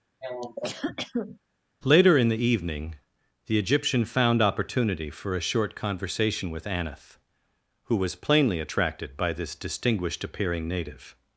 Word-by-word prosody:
Later 170 +4 +8
in 120 -4 +5
the 115 +1 0
evening 85 -9 -1 0.5
the 110 - +2
Egyptian 130 +2 +2
found 120 0 +3
opportunity 100 - 0
for 95 +5 -6
a 90 - -2
short 105 +4 0
conversation 100 -1 -2
with 80 - -8
Aneth, 90 -7 -6 0.7
who 115 - +1
was 95 -2 -1
plainly 125 - +3
attracted 70 -3 -3
by 85 +1 0
this 85 0 -7
distinguished 100 -8 -2
appearing 85 -2 -3
native. 85 -4 -7
100 Hz, 120 wpm, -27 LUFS, 85-120 Hz, 0.7 s, Later